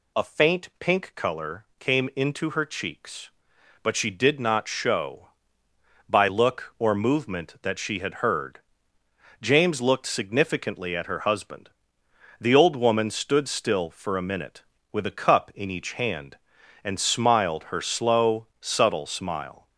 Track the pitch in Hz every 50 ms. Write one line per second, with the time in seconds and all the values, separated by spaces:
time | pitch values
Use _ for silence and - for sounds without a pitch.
0 | _ _ _ - - - _ - 151 160 180 - 180 - _ _ - - 180 190
1 | 185 - _ - - 92 80 80 78 76 82 98 _ _ _ _ - - 131 131
2 | 131 131 _ 135 135 143 143 - 165 156 147 160 151 - - - - 85 71 _
3 | - - - - - - _ _ _ _ _ _ _ _ _ _ _ 110 110 -
4 | - 113 95 87 127 139 151 139 120 113 110 107 - - - - - 123 107 87
5 | 76 67 67 - - _ _ _ _ _ _ _ _ _ _ _ _ _ _ _
6 | _ - 110 104 101 98 95 107 117 127 123 - - - _ _ 117 110 104 101
7 | 104 123 143 156 135 110 92 87 82 - - - - 95 95 - - - 107 90
8 | 92 95 85 - - 117 92 76 67 65 - - _ _ _ _ _ _ _ _
9 | _ _ _ _ _ - - _ 110 104 139 151 175 180 156 123 123 127 131 123
10 | - - - - 104 95 110 135 165 - 165 - - - 113 104 92 90 87 87
11 | 85 - 92 82 - 104 107 98 - _ 73 - - - _ _ _ _ _ _
12 | _ _ _ _ - - - _ 107 120 127 139 165 180 147 123 120 120 110 110
13 | 110 110 - - - - 143 147 143 - - - - 120 104 95 87 80 - -
14 | - 104 95 95 92 92 98 92 71 - _ - _ _ _ _ _ _ - 107
15 | 98 101 - - - - 147 113 - - - - 101 95 95 90 - - - -
16 | 123 113 90 76 71 69 - _ _ _ _ _ - - - - _ 104 98 92
17 | - - - - 117 120 117 110 101 85 80 78 - - - 85 - - - -
18 | 113 117 117 117 117 113 110 110 113 _ _ _ - - - - 120 107 87 78
19 | 71 - - - 95 90 82 76 69 65 - - _ _ _